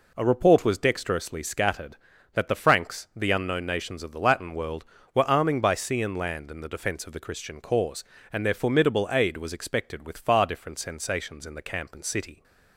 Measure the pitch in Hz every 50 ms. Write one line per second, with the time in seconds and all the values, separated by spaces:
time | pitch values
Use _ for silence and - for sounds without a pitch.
0 | _ _ _ - 117 120 123 - - 180 170 - - 117 98 - - 131 120 -
1 | - - 95 82 - - - 80 78 - - - 101 101 - - 80 - - _
2 | _ _ _ _ _ _ _ 110 101 - 107 - - 156 135 92 85 - - -
3 | - _ _ 107 104 98 98 95 92 92 92 90 87 87 87 87 - - 95 82
4 | 85 80 78 78 92 120 135 - 92 85 80 82 80 80 80 78 - _ _ -
5 | _ _ _ 127 135 139 139 147 156 160 147 131 107 101 92 - - - 135 120
6 | 110 104 95 90 90 87 82 78 73 69 78 80 78 76 - - - 98 82 -
7 | - 90 80 - - - 85 - - - 80 76 - - 123 117 95 76 - -
8 | - _ - - - - - 107 107 107 101 - - 123 127 151 151 147 107 104
9 | 101 - 131 135 117 90 78 80 82 82 87 - - - - 117 - _ - 76
10 | 78 - - - - - 117 113 101 82 82 - - 87 78 - - 90 82 80
11 | - - 95 87 - - 82 73 71 80 76 76 - - - 90 73 67 - 76
12 | - - - 107 - 80 76 _ _ _ _ _ _ _ _